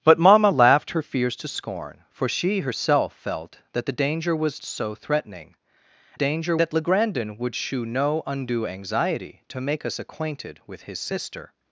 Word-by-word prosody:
But 160 +1 +9
Mamma 205 +5 +9
laughed 140 -4 +6
her 165 - 0
fears 125 -4 -2
to - - -8
scorn, - - -8
for - - -3
she 195 +2 0
herself 125 -5 +1
felt 80 +1 -8
that 120 - -2
the 140 - -1
danger 160 +5 0
was 155 -3 -2
so 105 0 -5
threatening, 100 - -4 0.6
danger 160 +4 0
that 165 -1 +2
Legrandin 160 - 0
would 125 +1 -4
shew 125 -3 -3
no 140 +7 0
undue 125 -5 -3
anxiety 95 +1 -3
to 130 - -8
make 145 +3 -3
us - - -3
acquainted 155 -3 -8
with - - -13
his - - -9
sister. - - -6
140 Hz, 165 wpm, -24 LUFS, 120-160 Hz, 0.6 s, But